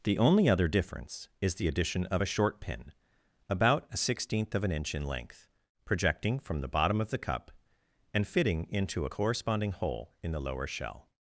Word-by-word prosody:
The 100 -2 +2
only 180 - +7
other 90 - +5
difference 75 - -3
is 95 -3 +1
the - - -1
addition 90 +3 0
of 95 +1 +1
a - - +3
short 105 +1 +1
pin, - - -9 0.6
about - - +4
a - - -4
sixteenth 110 -1 0
of 100 - 0
an 95 - +1
inch 75 0 -3
in 75 -2 -4
length, 65 -3 -8 0.4
projecting 120 +6 +1
from 80 - -5
the 65 - -5
bottom 105 - +3
of 110 - -3
the - - -1
cup, - - -5 0.6
and 105 -1 +2
fitting 85 - +1
into 100 -2 -1
a - - -3
corresponding 110 -1 0
hole 90 - -5
in 85 - -4
the 75 - -3
lower 65 0 -4
shell. - - -8
95 Hz, 190 wpm, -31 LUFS, 80-110 Hz, 0.6 s, only